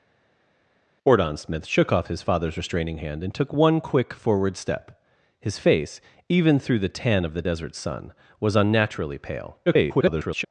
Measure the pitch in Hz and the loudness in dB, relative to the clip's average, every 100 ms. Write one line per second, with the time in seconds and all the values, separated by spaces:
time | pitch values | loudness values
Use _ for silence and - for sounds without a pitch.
0 | _ _ _ _ _ _ _ _ _ _ | _ _ _ _ _ _ _ _ _ _
1 | - 117 80 76 - 80 - - 165 95 | 4 4 4 -4 -6 -8 -2 0 2 0
2 | - 85 - 90 82 87 - 90 82 82 | 0 -6 0 0 0 -6 -4 -4 -4 -6
3 | 78 76 92 - 139 143 160 160 - 139 | -8 -8 -8 -6 -4 2 4 2 0 -2
4 | 120 - 120 101 98 92 - - - - | -2 -4 0 0 0 -4 -6 -6 -8 -20
5 | _ _ _ _ 110 - 175 95 76 - | _ _ _ _ -8 0 2 2 0 -12
6 | _ _ _ 180 160 139 - 117 92 - | _ _ _ 2 4 2 2 0 -2 -2
7 | 127 98 85 80 85 82 78 - - 62 | 0 0 0 -4 -4 -4 -8 -8 -8 -8
8 | - _ _ _ 107 104 101 110 107 - | -12 _ _ _ 2 4 4 2 0 -2
9 | 78 69 - 69 - - 180 156 76 - | -8 -8 -10 -10 -10 -4 2 4 4 2
10 | 180 156 87 80 - | 2 0 -4 -8 -8